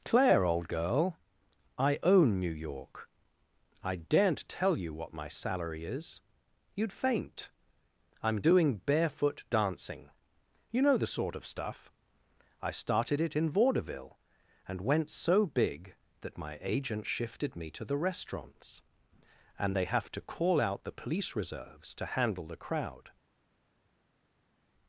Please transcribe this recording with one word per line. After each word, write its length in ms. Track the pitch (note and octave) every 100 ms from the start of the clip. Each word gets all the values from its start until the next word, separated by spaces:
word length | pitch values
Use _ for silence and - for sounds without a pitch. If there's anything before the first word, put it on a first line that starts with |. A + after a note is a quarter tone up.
Claire, 400 | - A#3+ C4+ C#3+
old 240 | F#2 E2+ E2+
girl, 520 | E2 E2+ B2 F3+ - _ _ _ _ _ -
I 220 | C#3 C#3+
own 380 | - G3 C3+ F#2+
New 120 | F2+
York. 560 | D#2 D#2 C2+ C2 - - _ _ _ _ _ _ _
I 140 | F#2+ F#2
daren't 520 | E2 D#3+ G3+ C#3+ -
tell 260 | - F#3+ C#3
you 160 | E2+
what 200 | D#2 D#2+
my 140 | D#2 D2+
salary 580 | - - F#2 E2+ D#2+
is. 360 | E2 B2+ E3 - _ _ _ _ _
You'd 160 | - G#3+
faint. 600 | - C4 A#3 - - - _ _ _ _ _ _ _
I'm 180 | A2+ G#2+
doing 420 | C3 F3+ D#3 G#2
barefoot 640 | - D3+ E3 - D3 - -
dancing. 600 | A2 G2+ F2 - D2+ C#3+ _ _ _ _ _ _
You 100 | A#3+
know 160 | C#4+ B3+
the 100 | A2+
sort 280 | - F#2
of 120 | D#2 -
stuff. 440 | - D2+ - - _ _ _ _ _ _ _
I 100 | F2+
started 500 | - - A2 A#2+ D3
it 140 | E3
in 140 | D3+ D#3+
vaudeville, 680 | E3 B3+ E3 D#2 C#2 C2 - _ _ _ _ -
and 140 | F#2+
went 280 | G2+ D#3 D#3
so 360 | - - G3
big 500 | F#3+ - G2+ D2 F2+ - _ _
that 160 | G#2 -
my 220 | D2+ D2+
agent 440 | G2 A#2 C#3 G#2+
shifted 500 | - - A2+ - C#3+
me 140 | - D#2+
to 140 | -
the 120 | G#2+ C#3+
restaurants, 840 | F3+ F3 - F2 C2 _ - - _ _ _ - - - _ -
and 180 | G2+
they 100 | G2
have 260 | F2+ A#2 -
to 80 | -
call 400 | - - F3 E3
out 240 | G#2+ G2
the 60 | -
police 440 | - - F#3 -
reserves 580 | A2+ F2+ C#2+ - - -
to 100 | -
handle 420 | F#2+ - A#2+ F2+ D#2+
the 100 | E2
crowd. 540 | - D#3+ G#2 C2 - _ _ _ _ _ _ _ _ _ _ _ _ _ _ _ _ _